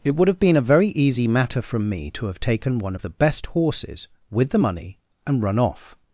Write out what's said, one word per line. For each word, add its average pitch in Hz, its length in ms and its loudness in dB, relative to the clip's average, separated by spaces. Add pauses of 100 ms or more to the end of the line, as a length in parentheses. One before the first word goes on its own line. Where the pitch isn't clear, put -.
It 139 120 0
would 180 120 4
have 190 120 0
been 175 180 4
a 143 40 4
very 147 280 4
easy 139 380 2
matter 123 340 0
from 107 260 -4
me 82 240 -6
to - 140 -8
have 95 140 -6
taken 123 400 -2
one 95 160 -6
of 92 100 -8
the - 80 -8
best - 380 0
horses, - 600 -2 (220)
with 123 220 0
the 220 80 0
money, 92 420 -2 (260)
and 135 160 -2
run 101 160 -2
off. - 380 -4 (180)